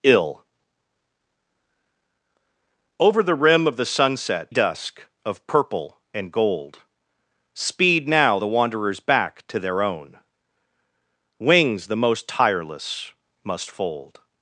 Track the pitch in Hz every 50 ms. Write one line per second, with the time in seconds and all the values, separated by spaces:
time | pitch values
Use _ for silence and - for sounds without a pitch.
0 | - 139 123 98 82 73 69 - _ _ _ _ _ _ _ _ _ _ _ _
1 | _ _ _ _ _ _ _ _ _ _ _ _ _ _ _ _ _ _ _ _
2 | _ _ _ _ _ _ _ _ _ _ _ _ _ _ _ _ _ _ _ _
3 | 165 202 208 220 196 175 170 139 147 156 165 165 160 156 123 120 120 - - -
4 | 139 135 135 123 - - 98 85 80 _ - 123 107 90 78 - - - _ -
5 | - _ _ _ _ 110 98 - _ - - 147 139 - 110 87 73 - _ _
6 | _ _ - 107 95 87 - 113 110 104 92 78 71 73 - - _ _ _ _
7 | _ _ _ _ _ _ _ _ _ _ _ - - - - - 185 180 170 160
8 | 139 143 160 156 147 123 104 98 107 104 110 120 120 117 113 110 104 101 98 -
9 | _ - 139 123 98 82 _ - _ - - 107 92 92 92 95 104 101 90 78
10 | 71 71 - - _ _ _ _ _ _ _ _ _ _ _ _ _ _ _ _
11 | _ _ _ _ _ _ _ _ 110 139 175 175 160 131 110 95 - - 107 110
12 | 120 120 113 - - - - - 127 110 98 90 80 78 78 67 - - - -
13 | - - _ _ _ _ _ _ _ 104 90 82 - - - - 98 87 78 71
14 | 67 69 _ - _ _ _ _